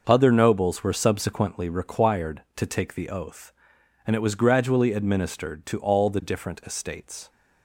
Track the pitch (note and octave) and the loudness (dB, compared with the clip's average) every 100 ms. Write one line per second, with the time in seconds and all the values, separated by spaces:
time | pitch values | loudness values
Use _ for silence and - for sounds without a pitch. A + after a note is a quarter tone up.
0 | - B2+ C3 A#2 A2+ G2+ F#2 - G2 F2+ | 4 6 6 8 6 4 0 -2 -4 2
1 | A2+ G#2 - - G2+ - F2 F2 - - | 2 2 -4 -2 -4 -2 -6 -6 -6 0
2 | A2 G2+ D#2+ D2+ _ - - - F#2 - | 0 0 -6 -10 _ -10 -6 -4 -6 -8
3 | F2 G2 D#2 - - _ _ _ _ _ | -8 -8 -10 -16 -20 _ _ _ _ _
4 | - A2 G#2+ G2+ A#2+ C3 B2+ B2+ A#2+ G#2 | -4 -2 -2 2 2 4 2 0 2 0
5 | G2+ G2 F2 - D#2+ D#2 - - G2+ G2+ | 0 0 -2 -6 -10 -10 -8 -6 0 0
6 | G2+ G2 - F#2+ F#2+ E2 - - F2 D#2+ | 2 -2 -4 -8 -6 -12 -12 -10 -10 -12
7 | _ - - _ _ _ | _ -18 -18 _ _ _